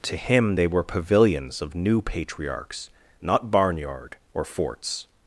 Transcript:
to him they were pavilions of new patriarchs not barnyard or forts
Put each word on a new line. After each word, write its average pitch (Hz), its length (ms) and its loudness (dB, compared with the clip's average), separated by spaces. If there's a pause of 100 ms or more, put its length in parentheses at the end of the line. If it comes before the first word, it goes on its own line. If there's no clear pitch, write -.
to - 120 -6
him 113 420 2
they 87 140 4
were 85 160 0
pavilions 87 760 2
of 78 140 -8
new 101 280 2
patriarchs - 880 -8 (300)
not 107 300 0
barnyard 80 680 0 (160)
or 82 120 -4
forts - 640 -6 (180)